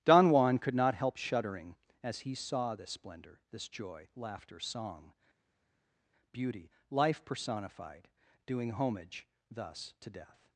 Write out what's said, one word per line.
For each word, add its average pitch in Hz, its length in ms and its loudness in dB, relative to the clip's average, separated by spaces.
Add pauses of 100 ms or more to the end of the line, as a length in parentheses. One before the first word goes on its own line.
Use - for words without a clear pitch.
Don 170 280 10
Juan 127 260 6
could 127 160 -2
not 127 220 2
help 131 200 -2
shuddering 95 600 -4 (260)
as 117 200 -6
he 131 120 -6
saw 123 420 -4
this 98 140 -16
splendor, 82 520 -16 (100)
this 113 160 -12
joy, 85 480 -12
laughter, 101 440 -12
song, 85 540 -8 (1200)
beauty, 120 380 -6 (200)
life 147 340 0
personified, 95 840 -8 (380)
doing 120 260 -4
homage 104 560 -4 (200)
thus 104 520 -12
to - 100 -12
Death. - 460 -18